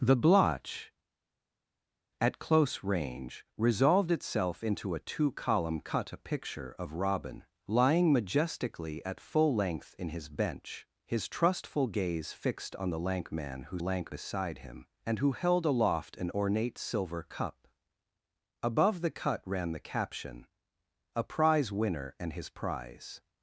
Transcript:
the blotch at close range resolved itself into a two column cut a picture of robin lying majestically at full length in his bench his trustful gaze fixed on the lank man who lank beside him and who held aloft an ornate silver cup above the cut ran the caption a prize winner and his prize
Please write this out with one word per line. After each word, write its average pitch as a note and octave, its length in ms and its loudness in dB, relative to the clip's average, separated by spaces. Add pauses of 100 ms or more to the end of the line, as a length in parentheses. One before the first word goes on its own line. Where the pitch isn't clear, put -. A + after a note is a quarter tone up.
the B2+ 120 8
blotch B2 760 4 (1300)
at B2 180 0
close - 440 2
range C#2 600 -4 (140)
resolved C3+ 520 4
itself G2+ 540 -2
into G#2 300 -2
a D#2+ 60 -2
two - 320 -2
column E2 500 0
cut - 320 -4
a - 100 -16
picture - 540 -8
of D#2 160 -6
robin E2 500 -2 (240)
lying C#3+ 460 4
majestically A2 920 0
at F#2 160 -6
full D#3 340 2
length F#2+ 440 0
in F2+ 100 -4
his D2+ 220 -6
bench - 580 -4 (160)
his - 240 -2
trustful E3 600 0
gaze F2+ 440 0
fixed - 440 -4
on F#2 160 0
the E2 80 -2
lank F2+ 300 -2
man C#2 340 -4
who F#2 160 -6
lank F#2 300 -2
beside E2 500 -6
him C2+ 280 -14 (180)
and A2+ 140 0
who C3+ 140 2
held F3 340 0
aloft G#2 520 2
an F2+ 160 -2
ornate G2+ 440 0
silver E2+ 460 -4
cup - 420 -8 (960)
above D#3+ 380 2
the D#3+ 120 0
cut - 340 -2
ran F2+ 260 0
the D#2+ 80 -4
caption C2+ 680 -6 (680)
a A#2 80 -2
prize D#3 480 2
winner F2+ 480 -2
and E2+ 140 -4
his E2 160 -8
prize B1+ 720 -8 (220)